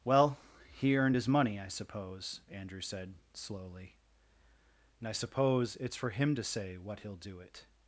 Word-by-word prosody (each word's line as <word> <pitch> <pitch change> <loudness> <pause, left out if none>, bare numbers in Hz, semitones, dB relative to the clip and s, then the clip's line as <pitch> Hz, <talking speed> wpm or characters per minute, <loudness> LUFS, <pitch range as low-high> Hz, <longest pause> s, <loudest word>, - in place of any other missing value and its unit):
"Well, 140 +3 +7 0.3
he 135 0 +3
earned 135 -1 +5
his 125 0 +2
money, 130 -7 +5
I 95 0 -10
suppose," 95 0 -7
Andrew 95 -1 -11
said, 95 0 -7 0.2
slowly, 95 -2 -11 1.0
"and 115 -2 -8
I - - -4
suppose 125 +1 +2
it's 125 -1 -5
for 125 -2 -2
him 140 +4 +2
to 115 - -3
say 95 -3 -4
what 100 +3 -10
he'll 105 -2 -11
do 90 +1 -13
it." 90 - -18
105 Hz, 170 wpm, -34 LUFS, 95-130 Hz, 1.0 s, Well